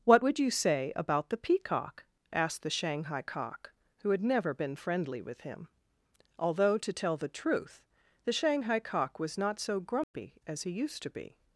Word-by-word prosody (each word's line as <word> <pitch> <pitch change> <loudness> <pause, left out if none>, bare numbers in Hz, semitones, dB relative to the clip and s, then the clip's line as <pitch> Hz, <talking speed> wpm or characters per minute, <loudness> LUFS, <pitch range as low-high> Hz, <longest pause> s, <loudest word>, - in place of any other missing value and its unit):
"What 235 +1 +11
would 275 +3 +2
you 275 -3 +4
say 145 - +3
about 150 -2 0
the 230 - -1
Peacock?" 360 - 0 0.3
asked 165 -2 0
the 155 - -3
Shanghai 150 -3 -1
Cock, 460 - -7 0.3
who 205 - +1
had 195 0 +3
never 230 - +2
been 140 -3 -4
friendly 160 - -3
with - - -11
him, - - -11 0.7
although, 200 +5 +4
to 200 -2 -3
tell 170 -3 0
the 145 -1 -4
truth, 320 - -2 0.4
the 240 - +1
Shanghai 275 -5 +3
Cock 130 -11 -2
was 160 +2 -3
not 205 +2 0
so 205 -3 0
grumpy 245 - -4
as 155 -1 -5
he 180 - -4
used 270 +11 -3
to - - -6
be. - - -12
190 Hz, 180 wpm, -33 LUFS, 155-235 Hz, 0.7 s, What